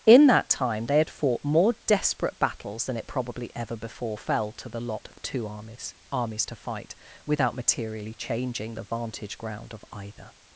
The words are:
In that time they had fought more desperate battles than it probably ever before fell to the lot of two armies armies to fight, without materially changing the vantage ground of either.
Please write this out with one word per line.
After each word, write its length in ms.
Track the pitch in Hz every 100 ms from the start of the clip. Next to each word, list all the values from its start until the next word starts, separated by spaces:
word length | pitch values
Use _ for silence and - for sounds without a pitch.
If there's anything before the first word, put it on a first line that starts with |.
| -
In 180 | 254 294
that 220 | 165 -
time 380 | - 123 110 120
they 100 | 147
had 140 | 160
fought 300 | - 139 120
more 320 | 143 156 208 233
desperate 540 | - 202 - - 165 -
battles 460 | 127 - 104 110
than 120 | - 120
it 80 |
probably 460 | - 135 123 120 120
ever 200 | 120 117
before 420 | 113 113 - 117
fell 380 | 104 - 135 107
to 160 | - 120
the 120 | 117
lot 280 | 120 107 -
of 100 | -
two 260 | - 131 107
armies 440 | 104 110 107 - - -
armies 340 | 131 117 110 -
to 100 | -
fight, 380 | - 107 - - - - -
without 300 | 151 127 -
materially 580 | - - 110 110 107
changing 600 | 113 - 120 127 117 113 110
the 100 |
vantage 540 | 104 117 117 - 104 -
ground 340 | 110 107 113
of 100 | 107 -
either. 420 | 104 101 - 110 - -